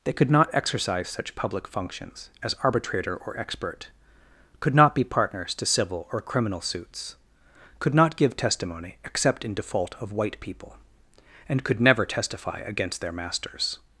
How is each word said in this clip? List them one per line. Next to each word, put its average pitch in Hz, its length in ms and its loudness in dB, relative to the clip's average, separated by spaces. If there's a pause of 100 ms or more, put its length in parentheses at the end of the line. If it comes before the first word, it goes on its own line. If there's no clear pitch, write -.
They 131 100 -2
could 135 180 4
not 151 220 6
exercise 92 560 -2
such - 260 -8
public 98 320 -4
functions - 640 -8 (120)
as - 220 -4
arbitrator 107 520 0
or - 220 -10
expert, - 520 -8 (680)
could 143 140 0
not 147 220 8
be 131 80 2
partners 101 520 0
to - 100 -6
civil 92 460 0
or 110 100 -2
criminal 104 400 -2
suits, - 540 -8 (640)
could 135 140 2
not 156 220 6
give 135 200 4
testimony 87 720 -4
except - 400 0
in 110 80 -4
default 92 460 -2
of 104 120 -8
white 104 280 -2
people, - 380 -12 (720)
and 131 160 0
could 110 160 0
never 120 260 6
testify - 600 -4
against 98 360 -4
their 87 100 -4
masters. - 680 -6 (220)